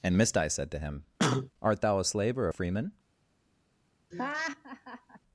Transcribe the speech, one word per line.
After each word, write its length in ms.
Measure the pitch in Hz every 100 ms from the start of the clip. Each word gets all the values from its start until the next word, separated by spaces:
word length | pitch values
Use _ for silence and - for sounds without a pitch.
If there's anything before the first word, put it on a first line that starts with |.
And 120 | 92
Misdai 360 | 90 113 98 78
said 200 | - 71
to 80 | 76
him, 260 | 73 71 - _ 139 131 131 _
"Art 180 | 110 104
thou 180 | 107 98
a 60 |
slave 320 | 90 107 107 127
or 120 | 92
a 40 |
freeman?" 420 | - 90 98 175 - _ _ _ _ _ _ _ _ _ _ _ 175 269 302 320 - 269 254 254 240 _ - _